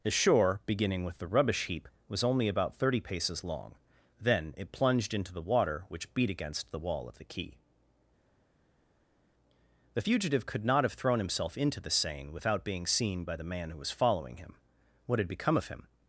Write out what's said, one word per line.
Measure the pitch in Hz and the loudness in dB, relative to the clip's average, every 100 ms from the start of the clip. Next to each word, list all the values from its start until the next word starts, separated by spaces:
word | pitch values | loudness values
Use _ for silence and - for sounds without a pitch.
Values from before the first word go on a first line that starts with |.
The | 110 | 0
shore, | - 202 135 92 98 | 4 6 8 8 4
beginning | - 104 101 92 | -2 0 2 0
with | 87 82 | -2 -6
the | 87 | 0
rubbish | 113 131 - - | 2 2 0 -4
heap, | 82 - _ _ | -6 -8 _ _
was | 101 | 0
only | 120 131 107 | 2 2 2
about | 98 87 | 2 -2
thirty | - 131 127 | 0 0 0
paces | - 90 - 85 | -2 -4 -4 -4
long, | 90 73 52 - _ _ _ _ | -6 -8 -8 -20 _ _ _ _
then | 113 104 80 65 | 0 2 0 -10
it | 98 | -12
plunged | - 131 127 104 | 0 2 4 0
into | 107 87 | -2 -4
the | 90 | -8
water | 85 120 90 76 90 | 0 2 2 -2 -8
which | 85 - | -10 -6
beat | - 117 | -2 -2
against | 87 78 76 - | -2 -6 -8 -8
the | 80 | -6
wall | 85 78 60 | -4 -4 -6
of | - | -14
the | |
quay. | - - 85 - _ _ _ _ _ _ _ _ _ _ _ _ _ _ _ _ _ _ _ _ _ _ _ | -12 -10 -10 -14 _ _ _ _ _ _ _ _ _ _ _ _ _ _ _ _ _ _ _ _ _ _ _
The | - | -4
fugitive | 202 240 190 135 - | 0 2 2 0 0
could | 117 | -2
not | 110 139 | 2 4
have | 127 | 2
thrown | - 131 120 | 0 2 2
himself | 92 - 87 - | 0 -2 -4 0
into | 143 98 | 0 0
the | - | -2
Seine | - 85 73 69 | -2 -2 -6 -10
without | 82 110 101 | -4 0 0
being | 104 92 85 | -2 -4 -2
seen | - 110 90 | 0 0 -2
by | 85 80 | -4 -6
the | |
man | 82 90 82 | -6 -6 -6
who | 80 | -8
was | 69 | -10
following | - 123 92 64 64 | 0 2 2 -4 -12
him. | 73 - _ _ _ _ - | -16 -20 _ _ _ _ -2
What | 120 | 0
had | 90 | 0
become | 90 - 160 | 0 2 2
of | - | 0
him? | - - _ | -14 -16 _